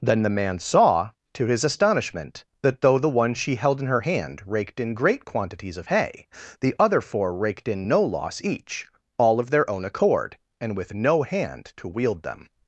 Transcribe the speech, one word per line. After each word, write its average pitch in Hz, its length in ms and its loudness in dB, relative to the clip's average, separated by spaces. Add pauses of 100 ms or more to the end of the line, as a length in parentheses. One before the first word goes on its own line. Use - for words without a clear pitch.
Then 113 200 2
the 107 100 0
man 98 240 -2
saw, 113 540 4 (220)
to 123 120 -2
his 117 180 2
astonishment, 143 800 0 (200)
that 131 180 2
though 135 160 6
the 135 100 2
one 120 280 2
she 135 180 -4
held 139 260 0
in 135 60 -4
her 127 160 0
hand 92 480 -4
raked 101 320 -4
in 117 160 -4
great 156 300 0
quantities 98 520 -6
of 87 120 -12
hay, - 420 -2 (320)
the 131 180 0
other 202 220 4
four 98 340 -2
raked 101 320 -4
in 95 220 -4
no 160 160 2
loss 87 400 -4
each, - 460 -6 (300)
all 113 200 6
of 120 120 -4
their 147 200 2
own 95 140 -4
accord, 101 520 0 (240)
and 110 160 -4
with 92 180 -6
no 139 280 2
hand 120 540 -6
to - 100 -14
wield 98 380 -2
them. - 260 -12 (180)